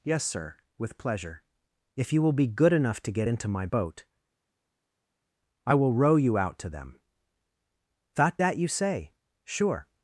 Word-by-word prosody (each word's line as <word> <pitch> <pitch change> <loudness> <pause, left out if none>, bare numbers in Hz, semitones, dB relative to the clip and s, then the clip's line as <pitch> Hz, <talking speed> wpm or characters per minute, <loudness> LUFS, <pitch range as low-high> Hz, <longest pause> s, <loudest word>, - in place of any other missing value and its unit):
"Yes, 160 -2 -1
sir, - - -5 0.2
with 115 -1 -8
pleasure; 85 - -7 0.5
if 130 -3 -4
you 155 0 +3
will 155 -1 +3
be 140 -1 +3
good 155 +10 +4
enough 130 -10 +1
to - - -5
get 110 +2 -1
into 115 -2 -2
my 95 -2 -3
boat, 85 -2 -4 1.6
I 140 - +5
will 135 -3 +4
row 145 +6 +5
you 125 -8 +3
out 95 -2 -2
to 95 - -9
them!" 70 -5 -15 1.2
"That 175 +2 +2
that 180 -4 +1
you 175 +1 -1
say, 185 - -2 0.3
sure?" - - -2
125 Hz, 160 wpm, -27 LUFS, 100-155 Hz, 1.6 s, I